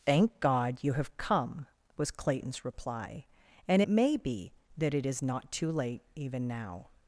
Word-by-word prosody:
"Thank 195 Hz, +9 st, +5 dB
God, 125 Hz, -4 st, +3 dB
you 140 Hz, 0 st, +2 dB
have 145 Hz, -1 st, -3 dB
come!" 180 Hz, -8 st, 0 dB, 0.3 s
was 150 Hz, -1 st, 0 dB
Clayton's 130 Hz, -3 st, -3 dB
reply. 120 Hz, -4 st, -7 dB, 0.4 s
"And 185 Hz, +3 st, +7 dB
it 205 Hz, 0 st, +6 dB
may 250 Hz, +8 st, +5 dB
be 115 Hz, -, -5 dB, 0.2 s
that 155 Hz, -2 st, +1 dB
it 140 Hz, -1 st, +1 dB
is 135 Hz, 0 st, -2 dB
not 130 Hz, -1 st, -3 dB
too 165 Hz, -2 st, -1 dB
late 120 Hz, -6 st, -2 dB
even 130 Hz, -4 st, -4 dB
now." 115 Hz, -7 st, -7 dB
135 Hz, 170 wpm, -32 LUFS, 125-160 Hz, 0.4 s, And